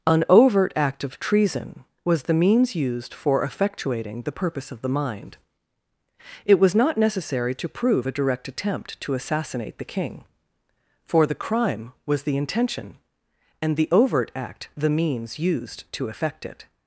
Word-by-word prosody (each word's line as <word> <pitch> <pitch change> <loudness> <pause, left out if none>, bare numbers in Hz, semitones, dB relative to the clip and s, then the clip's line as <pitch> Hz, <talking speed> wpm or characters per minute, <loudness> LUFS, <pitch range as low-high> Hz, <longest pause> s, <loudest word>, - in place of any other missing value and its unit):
An 160 0 +5
overt 200 -2 +7
act 140 -3 0
of 135 -1 -7
treason 195 - 0 0.2
was 170 -5 +1
the 165 - +1
means 215 +10 +4
used 130 -7 -3
for 140 -2 +1
effectuating 120 - -3
the 150 - -4
purpose 145 -3 -5
of 120 -4 -11
the 130 - -3
mind: 130 -6 -4 1.1
it 200 - +8
was 190 -1 +5
not 245 +9 +3
necessary 170 - 0
to 160 +6 -6
prove 235 - 0
a 130 - -2
direct 135 -2 -2
attempt 190 +9 -6
to 140 - -3
assassinate 130 -3 -4
the - - -10
king; - - -5 0.8
for 160 -2 +4
the 150 - -3
crime 200 - -2
was 145 -2 -1
the 145 -2 -1
intention, 225 - -2 0.7
and 155 -1 0
the 155 0 +1
overt 235 +9 +4
act - - -9
the 155 +1 0
means 150 -6 -2
used 160 -10 -3
to - - -4
effect - - -5
it. - - -13
150 Hz, 160 wpm, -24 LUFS, 130-190 Hz, 1.1 s, it